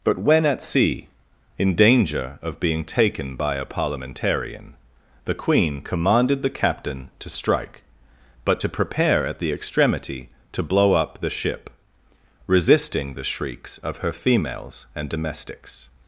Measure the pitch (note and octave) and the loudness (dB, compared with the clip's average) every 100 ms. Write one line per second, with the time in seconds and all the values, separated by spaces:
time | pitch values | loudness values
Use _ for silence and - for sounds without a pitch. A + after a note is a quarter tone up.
0 | - G2 G#2+ D#3+ D#3 B2+ - C#3 F#2+ C2 | 0 2 4 4 4 2 2 4 2 0
1 | - _ _ _ _ - F#2+ F2 G#2+ B2+ | -10 _ _ _ _ 0 2 6 6 6
2 | F2 D2+ B1+ C#2 E2 D#2+ E2+ D#2+ D#2+ - | 2 -2 -6 -6 -8 -2 -2 -2 -2 0
3 | A2 - C2+ C2 D2 C#2 C2+ - D#2 C#2 | 0 0 -8 -4 -4 -4 -6 -4 -4 -4
4 | B1+ B1+ G#2 D2+ A#1 A1 G#1 - _ _ | -8 -6 -2 -2 -4 -12 -16 -20 _ _
5 | _ _ - F2 - D3 E2 C#2+ - F2 | _ _ -6 -4 0 2 2 -2 -4 -2
6 | F2 A2+ B2+ C#3 C3+ - F#2 - D#2 C2+ | 2 2 2 0 -2 -2 -2 -2 -6 -8
7 | B1+ _ - - - E2 A1 - _ _ | -12 _ -4 -4 0 -2 -4 -16 _ _
8 | - _ - - - F2+ F#2 - G2 - | -20 _ -20 -6 -2 0 -2 -2 -4 0
9 | E3 F2+ C#2 D2 E2 D2+ - - C#3 D2+ | 2 2 0 -4 -4 -4 -2 2 2 2
10 | - C2+ B1 - _ - D#2+ F#2+ G2+ F2 | -4 -10 -12 -20 _ -6 0 4 6 4
11 | D#2 - D#2+ - E2+ B1 - - _ _ | 2 -4 -6 -2 -4 -4 -12 -20 _ _
12 | _ _ _ _ - F#2 F2 D3+ - D#2+ | _ _ _ _ 2 4 6 6 4 -2
13 | C#2 C2+ C2+ - C#2+ A#1+ - - D#2+ - | -4 -8 -6 -4 -6 -6 -10 -6 -6 -4
14 | E2+ - C3 G3+ C#2 G#1 G#1+ - - D#2 | -4 -2 2 2 2 -6 -10 -14 -12 -8
15 | D2+ D#2+ D#2+ C#2+ - - - - - _ | -4 -4 -4 -6 -8 -12 -12 -14 -14 _